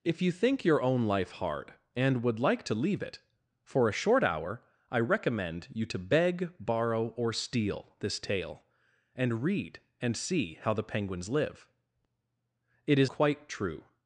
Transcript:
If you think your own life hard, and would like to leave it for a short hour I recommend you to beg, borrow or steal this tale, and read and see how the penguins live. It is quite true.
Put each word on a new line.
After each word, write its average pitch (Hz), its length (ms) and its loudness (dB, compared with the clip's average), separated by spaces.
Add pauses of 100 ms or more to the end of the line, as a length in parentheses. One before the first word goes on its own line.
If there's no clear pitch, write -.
If 165 160 -2
you 180 120 2
think 254 340 0
your 156 160 6
own 127 240 2
life 98 280 0
hard, 76 400 -4 (220)
and 127 280 2
would 117 160 0
like 185 240 0
to 117 120 -2
leave 135 280 -2
it - 160 -12 (440)
for 123 240 4
a 101 100 2
short 226 260 4
hour 87 400 -2 (260)
I 123 100 0
recommend 113 720 0
you 110 140 -4
to - 140 -8
beg, 170 600 0
borrow 113 500 0
or 117 240 -2
steal 104 680 -2
this 104 200 -4
tale, 82 440 -4 (520)
and 120 280 -2
read 151 360 -4 (220)
and 117 160 -2
see 107 380 -2
how - 180 -2
the 104 160 -2
penguins 95 400 -4
live. 139 400 -4 (1160)
It 143 140 6
is 135 120 6
quite 147 440 0
true. 85 340 -6 (240)